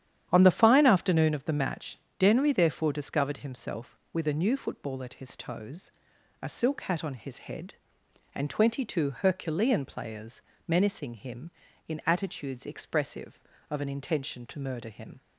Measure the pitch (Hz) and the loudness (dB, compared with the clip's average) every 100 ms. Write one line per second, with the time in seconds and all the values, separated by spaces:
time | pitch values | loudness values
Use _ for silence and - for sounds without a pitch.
0 | _ _ _ 180 185 - 220 269 294 190 | _ _ _ 8 8 8 6 8 6 4
1 | - 160 156 151 - 147 131 117 - - | 4 4 4 2 -2 0 -2 -4 -12 -16
2 | _ _ 190 233 294 240 165 - 156 143 | _ _ 4 6 4 4 2 4 0 0
3 | - 151 139 135 139 127 - 113 120 _ | -2 0 0 -2 -8 -8 -6 -8 -10 _
4 | _ 165 151 147 185 269 - - 143 131 | _ -2 0 0 0 0 -4 -6 -8 -6
5 | 127 - 131 - - 117 110 160 - _ | -10 -10 -12 -10 -8 -8 -10 -12 -16 _
6 | _ _ _ _ 160 - 247 285 - 160 | _ _ _ _ -8 0 0 0 -4 -4
7 | 156 127 139 - - 117 185 - _ _ | -4 -6 -10 -12 -10 -10 -10 -16 _ _
8 | _ _ _ - 143 - 226 254 240 - | _ _ _ -6 -4 2 2 2 -4 -2
9 | 143 131 190 - - 156 247 196 135 - | -2 0 0 0 -4 -2 0 0 -2 -8
10 | 117 110 110 - _ _ - 165 202 - | -8 -10 -12 -16 _ _ 0 2 2 -2
11 | 127 113 135 117 156 _ _ _ - 156 | -8 -8 -10 -10 -12 _ _ _ -8 -2
12 | - 175 196 - 139 123 - - - 160 | 0 0 -2 -6 -8 -8 -10 -10 -2 -2
13 | 143 - - _ _ _ _ 147 139 139 | -2 -8 -14 _ _ _ _ -4 -4 -6
14 | - 151 135 127 120 143 135 123 - - | -2 -2 -2 -10 -12 -8 -6 -6 -8 -12
15 | 113 131 _ | -14 -16 _